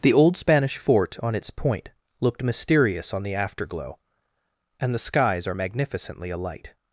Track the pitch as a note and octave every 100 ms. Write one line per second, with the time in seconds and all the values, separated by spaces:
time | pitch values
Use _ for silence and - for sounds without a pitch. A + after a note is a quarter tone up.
0 | D3 A#2 D#3+ F#3 - D3+ C3+ - - A2+
1 | F#2 - A2+ A2 - - C#3+ G2+ - _
2 | _ _ B2 - B2 - - D#3 A#2+ F2
3 | - G2 G2+ G2 G2 - G2+ E2+ C2 -
4 | _ _ _ _ _ _ _ _ B2+ A#2+
5 | - D3+ A#2+ F2+ F#2+ F#2 F#2+ A2+ C#3 F2+
6 | - - F2+ F2 F2+ D2+ - _ _